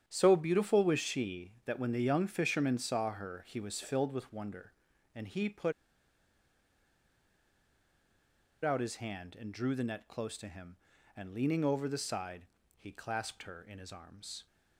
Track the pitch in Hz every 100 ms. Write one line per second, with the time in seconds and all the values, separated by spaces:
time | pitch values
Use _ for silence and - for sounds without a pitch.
0 | _ - 185 185 160 180 214 214 185 147
1 | - 139 104 90 90 110 - 120 123 120
2 | 123 147 196 - 160 156 139 120 - 117
3 | 110 101 98 90 - 120 104 - - 135
4 | 139 131 - 107 104 95 - _ _ _
5 | _ 117 107 180 208 208 170 - _ _
6 | _ _ _ _ _ _ _ _ _ _
7 | _ _ _ _ _ _ _ _ _ _
8 | _ _ _ _ _ _ 156 135 117 -
9 | 113 95 87 - 107 101 123 131 117 107
10 | - - 110 - 104 90 87 90 _ _
11 | - - 95 101 139 160 147 139 139 139
12 | - 104 92 90 87 _ _ _ 104 -
13 | - 113 - - - 85 87 98 95 92
14 | 82 98 101 - - _ _